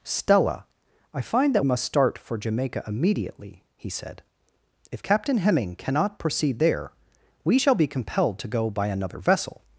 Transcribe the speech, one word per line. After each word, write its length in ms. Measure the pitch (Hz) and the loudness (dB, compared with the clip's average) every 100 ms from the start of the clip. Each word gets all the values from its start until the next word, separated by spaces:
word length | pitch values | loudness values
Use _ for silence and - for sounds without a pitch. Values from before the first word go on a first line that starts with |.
"Stella, 600 | - - - 196 107 - - _ _ _ _ | -4 -4 4 4 4 -4 -12 _ _ _ _
I 80 | 143 | -8
find 320 | - 240 285 | -2 0 2
that 120 | 240 | 2
must 240 | 139 127 - | 2 0 0
start 320 | 147 131 - | 2 2 0
for 200 | - 113 | -8 -4
Jamaica 460 | 110 113 131 120 - | -2 -2 -2 -4 -6
immediately," 760 | 107 180 165 95 - 101 85 _ _ | 0 0 0 -4 -8 -18 -18 _ _
he 100 | 95 | -8
said. 340 | - 78 - _ _ _ _ _ _ - | -8 -10 -14 _ _ _ _ _ _ -14
"If 100 | 120 | -12
Captain 360 | - 214 247 247 | 0 0 2 2
Hemming 380 | 180 165 92 90 | 2 2 0 -6
cannot 440 | - 139 156 - | -2 0 0 -2
proceed 400 | 156 - 147 117 | -4 0 -2 2
there, 320 | 160 76 71 _ _ _ _ _ 151 | 0 0 -6 _ _ _ _ _ 0
we 120 | |
shall 200 | 254 294 | 2 4
be 120 | 226 147 | 2 2
compelled 520 | 131 113 - 143 98 | 0 -2 0 0 -2
to 80 | 110 | -4
go 240 | 117 113 | -2 -2
by 160 | 101 101 | -2 -2
another 320 | 98 95 - | -2 -4 -2
vessel. 420 | 92 190 - - _ | 2 2 0 -12 _